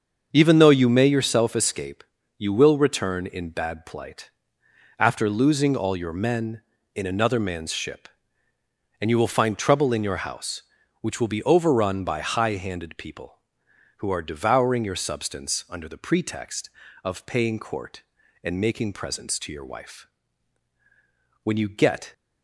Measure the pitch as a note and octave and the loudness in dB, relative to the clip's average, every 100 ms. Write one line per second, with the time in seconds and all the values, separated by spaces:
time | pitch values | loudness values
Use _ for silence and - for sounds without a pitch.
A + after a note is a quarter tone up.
0 | _ _ _ C#3 D#3+ D#3+ D#3 C#3 B2 B2 | _ _ _ 4 6 8 8 8 6 6
1 | C#3 C#3+ - A#2+ A2+ A#2+ - - C#2 - | 6 4 2 2 2 0 -2 -4 -10 -14
2 | - _ _ _ G2+ G2+ D3+ D3 C#3+ - | -20 _ _ _ -2 6 6 6 2 0
3 | F#2+ F#2 F#2 F#2 E2+ E2+ E2 D#2+ - D2+ | -4 -4 -6 -8 -8 -6 -6 -8 -14 -14
4 | C2+ - - _ _ _ _ _ _ - | -14 -18 -20 _ _ _ _ _ _ 2
5 | A2 - G#2+ G#2 C#3 D3 C#3+ C3 F#2+ F#2 | 2 4 0 4 2 4 2 2 -2 -2
6 | F2 E2+ A#2 A#2 A2+ A2 _ _ _ - | -4 -4 -2 -2 -6 -8 _ _ _ -8
7 | F#2+ F#2+ A#2 B2 G2+ E2+ D#2+ - - - | -4 0 0 0 -2 -6 -8 -8 -8 -12
8 | - _ _ _ _ _ _ _ _ _ | -20 _ _ _ _ _ _ _ _ _
9 | G#2+ A#2 A2+ - A2 G2+ - C#3+ C#3 A2+ | 0 2 2 2 0 0 2 2 4 0
10 | G#2 F2+ D2+ A#1+ - - _ _ _ _ | -2 -4 -6 -10 -12 -12 _ _ _ _
11 | A2+ - A2+ G#2+ - F3 E3 B2 G2+ F#2+ | -8 -2 -2 -2 0 0 2 2 2 -2
12 | F2 D2+ - - A2+ G2 F#2+ F2+ E2 - | -4 -4 -4 0 0 -2 -6 -8 -10 -14
13 | - - B1 _ _ _ _ _ _ _ | -16 -16 -20 _ _ _ _ _ _ _
14 | G2+ F2+ E2 D#2 A2 C3 B2+ B2 G#2+ F2 | -4 -4 -6 -4 2 2 2 0 -2 -4
15 | - D2 - C#2+ C#2 - - F2 D#2+ - | -6 -6 -8 -10 -6 -8 -6 -12 -12 -14
16 | - F3 - D#2 - - - _ - - | -2 -2 -2 -12 -10 -12 -12 _ -20 -10
17 | F#2+ F2+ - B2 A2+ A2 - C#2 A#1+ - | -8 -8 -4 -2 0 -2 -8 -10 -10 -20
18 | _ _ _ _ F2 F2+ A2 - A2 - | _ _ _ _ -6 -2 -2 -2 -6 -6
19 | D2 - - - - D2 C2 A1+ - - | -10 -10 -8 -8 -8 -12 -12 -14 -14 -20
20 | - _ _ _ _ _ _ _ _ _ | -20 _ _ _ _ _ _ _ _ _
21 | _ _ _ _ G#2+ A2 G#2 G2 C#3+ C#2 | _ _ _ _ -4 -2 -2 2 0 0
22 | - _ _ _ | -12 _ _ _